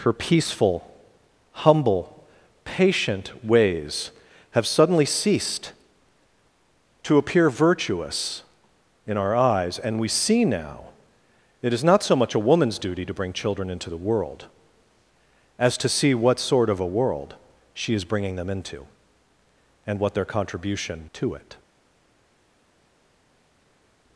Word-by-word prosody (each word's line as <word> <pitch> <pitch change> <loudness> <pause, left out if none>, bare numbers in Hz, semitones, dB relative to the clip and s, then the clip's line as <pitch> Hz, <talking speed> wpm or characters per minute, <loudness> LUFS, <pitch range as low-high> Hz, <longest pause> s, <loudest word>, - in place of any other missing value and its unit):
Her 120 - +2
peaceful, 110 - 0 0.6
humble, 150 - +2 0.4
patient 150 - +1
ways 100 -10 +2 0.4
have 115 - +1
suddenly 155 +6 +5
ceased 155 +7 0 1.3
to 150 - +5
appear 165 +1 +3
virtuous 165 +5 0 0.6
in 105 - -5
our 100 +2 0
eyes 110 -8 +2
and 110 -1 -4
we 110 - -1
see 215 - +3
now, 80 - -4 0.7
it 120 - -1
is 120 +4 -1
not 190 +5 +6
so 200 -3 +3
much 115 -6 0
a - - +2
woman's 120 - +3
duty 90 -4 -6
to 100 - -8
bring 95 -2 -6
children 100 0 -4
into 90 0 -9
the 85 - -8
world, 105 +7 -4 1.1
as 125 0 +2
to - - -1
see 135 +2 +3
what 125 +1 +2
sort 125 -3 +2
of 100 - -2
a 95 - -2
world 90 - -3 0.4
she 120 - -4
is 105 -3 -1
bringing 100 -1 -4
them 90 +2 -7
into, 95 -4 -9 1.0
and 105 -1 -5
what 100 0 -2
their - - -1
contribution 100 -5 -6
to - - -4
it. - - -17
110 Hz, 125 wpm, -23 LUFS, 95-135 Hz, 1.3 s, not